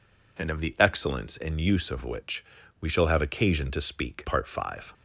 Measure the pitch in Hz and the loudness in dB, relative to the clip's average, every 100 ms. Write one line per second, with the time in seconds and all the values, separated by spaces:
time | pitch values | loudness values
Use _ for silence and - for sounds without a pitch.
0 | _ _ _ - 78 78 80 - 104 - | _ _ _ -6 -4 -2 -4 4 4 6
1 | 76 67 52 - 80 78 85 95 - 62 | 0 -2 -4 -6 -4 0 2 4 2 -2
2 | 62 58 - - - - - _ 82 90 | -6 -8 -8 -10 -10 -20 -20 _ -2 2
3 | 82 80 76 - 104 80 67 65 - - | 4 4 0 2 2 2 -2 0 0 0
4 | 62 - - 67 - - 50 50 - - | -8 -8 -2 -2 -2 -6 -6 -10 -16 -20